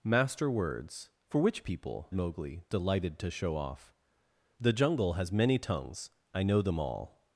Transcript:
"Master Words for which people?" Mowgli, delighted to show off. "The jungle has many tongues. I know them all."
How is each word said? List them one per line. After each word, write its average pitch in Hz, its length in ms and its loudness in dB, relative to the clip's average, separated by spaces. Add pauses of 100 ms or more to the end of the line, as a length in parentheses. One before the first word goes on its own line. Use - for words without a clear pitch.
"Master 131 460 2
Words 78 640 -4 (180)
for 147 120 2
which 214 220 2
people?" 65 520 -6
Mowgli, 87 540 -4
delighted 92 500 0
to 90 120 -4
show 82 260 -2
off. 69 360 -6 (640)
"The 117 140 4
jungle 123 400 2
has 87 180 -2
many 120 280 4
tongues. 67 520 -6 (240)
I 95 80 0
know 101 200 4
them 87 160 0
all." 60 440 -6 (120)